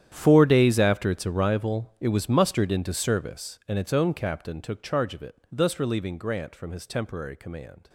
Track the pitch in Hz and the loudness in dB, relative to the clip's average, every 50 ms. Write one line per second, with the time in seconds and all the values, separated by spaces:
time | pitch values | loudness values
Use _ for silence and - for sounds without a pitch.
0 | _ _ - - - 156 151 156 151 139 139 127 123 123 110 113 104 101 101 - | _ _ -18 0 6 8 8 8 8 8 8 6 6 6 6 4 4 4 2 2
1 | - 101 90 - - 95 87 92 95 101 107 107 107 110 110 113 113 - _ _ | 0 -2 -2 -2 -4 -4 -2 0 0 0 0 0 -2 -2 -4 -4 -6 -10 _ _
2 | - 120 104 104 - - 120 156 190 - - 123 104 90 98 92 90 90 82 - | -2 0 0 0 0 2 2 2 2 2 2 -2 0 0 0 -2 -2 -4 -6 -4
3 | - - 113 95 80 - 57 - - - - _ _ - 104 101 92 - 135 139 | -2 -2 -2 -2 -4 -8 -12 -12 -16 -16 -16 _ _ -6 -4 -4 -2 -2 0 0
4 | 165 175 160 - 117 92 80 78 - 87 82 78 - - 107 - - - - 143 | 0 0 -2 -4 -4 -6 -6 -6 -8 -10 -10 -10 -8 -10 -10 -10 -8 -4 -2 -2
5 | 123 98 98 73 71 64 - _ _ _ - 120 170 175 - - 143 120 113 110 | -2 -4 -6 -12 -14 -16 -18 _ _ _ -2 -2 -2 -2 0 -4 -4 -2 -2 -4
6 | 90 95 87 82 - 110 113 98 80 - - - - 85 90 87 - _ - 127 | -4 -6 -8 -8 -6 -6 -6 -6 -8 -10 -12 -14 -12 -10 -10 -12 -12 _ -6 -6
7 | 110 - - 85 78 67 69 - - 87 85 80 67 53 50 - _ _ | -6 -6 -8 -10 -10 -10 -12 -14 -14 -12 -12 -12 -14 -16 -18 -20 _ _